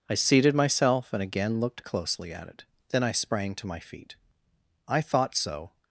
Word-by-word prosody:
I 110 - -1
seated 135 +8 +6
myself 135 -3 +2
and 105 - -2
again 100 +4 -3
looked 120 +1 -4
closely - - -5
at - - -13
it. - - -20 0.2
Then 130 -1 +1
I 120 - 0
sprang 100 -3 -2
to 105 - -10
my 85 -3 -8
feet. - - -18 0.7
"I 150 +5 +1
thought 130 -3 0
so!" 75 +3 -3
115 Hz, 185 wpm, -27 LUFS, 100-130 Hz, 0.7 s, seated